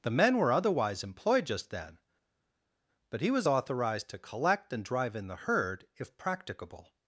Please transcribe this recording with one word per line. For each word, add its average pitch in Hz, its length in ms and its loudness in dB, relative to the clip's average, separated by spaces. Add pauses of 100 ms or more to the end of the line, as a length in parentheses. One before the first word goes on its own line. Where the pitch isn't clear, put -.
The 117 80 0
men 214 260 4
were 151 140 4
otherwise 135 520 2
employed 202 420 0
just 110 240 -4
then, 82 300 -10 (1080)
but 113 120 -6
he 175 80 0
was 247 200 2
authorized 123 640 0
to 101 100 -12
collect 160 520 -2
and 110 140 -4
drive 123 300 -2
in 98 120 -6
the 92 200 -10
herd 98 400 -2 (100)
if - 200 -12
practicable. - 760 -10 (140)